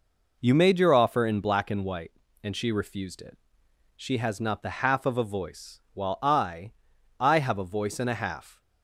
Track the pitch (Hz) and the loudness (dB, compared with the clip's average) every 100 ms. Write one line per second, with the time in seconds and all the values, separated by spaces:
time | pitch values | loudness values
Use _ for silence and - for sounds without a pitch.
0 | _ _ _ _ 120 143 185 180 175 131 | _ _ _ _ 4 6 6 4 6 6
1 | 117 120 113 107 101 101 - 101 95 90 | 4 2 0 0 2 0 0 -6 -4 -8
2 | 82 _ _ _ 104 92 120 104 98 101 | -10 _ _ _ -10 -6 -2 -4 -4 -8
3 | 95 - - - _ _ _ _ _ _ | -10 -12 -20 -20 _ _ _ _ _ _
4 | - 127 117 98 113 104 98 - 131 135 | -4 -2 -2 -4 -4 -4 -8 -2 0 0
5 | 139 123 107 101 82 - - - _ 95 | 0 -2 -2 -4 -6 -12 -20 -20 _ -8
6 | 95 95 139 147 95 85 101 _ _ _ | -6 -2 0 0 0 -8 -16 _ _ _
7 | _ _ 131 160 127 101 90 104 104 - | _ _ 2 2 2 -4 -4 -4 -4 -4
8 | 123 110 104 78 - _ _ _ | -4 -4 -6 -8 -16 _ _ _